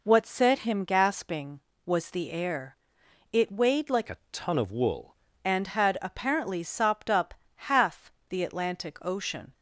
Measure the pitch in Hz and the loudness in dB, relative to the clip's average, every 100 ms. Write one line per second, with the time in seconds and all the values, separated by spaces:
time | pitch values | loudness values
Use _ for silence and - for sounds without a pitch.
0 | 208 220 - - 247 269 226 202 185 190 | 6 4 4 2 2 4 0 -2 2 4
1 | 196 190 - 160 143 143 _ _ - 175 | 4 0 -8 -8 -8 -14 _ _ -2 -2
2 | - 180 160 165 180 151 131 _ _ _ | -2 -6 -6 -4 -4 -6 -8 _ _ _
3 | _ _ _ 226 226 202 240 285 294 247 | _ _ _ 0 0 2 2 2 0 -2
4 | - - _ - - 160 98 110 120 67 | -2 -12 _ -8 -2 0 0 0 0 0
5 | 62 _ _ _ 190 190 190 220 202 190 | -10 _ _ _ -2 -2 -2 2 2 2
6 | 180 - 254 311 208 180 170 - 220 214 | -8 -6 -2 -2 -2 -6 -6 -2 0 0
7 | - 202 170 - _ _ - 247 190 - | 0 0 0 -10 _ _ 0 2 2 -2
8 | - _ _ 185 175 175 180 180 165 - | -20 _ _ -4 -4 -4 -4 -4 -10 -8
9 | 180 190 - 131 123 _ | -6 -6 -6 -10 -14 _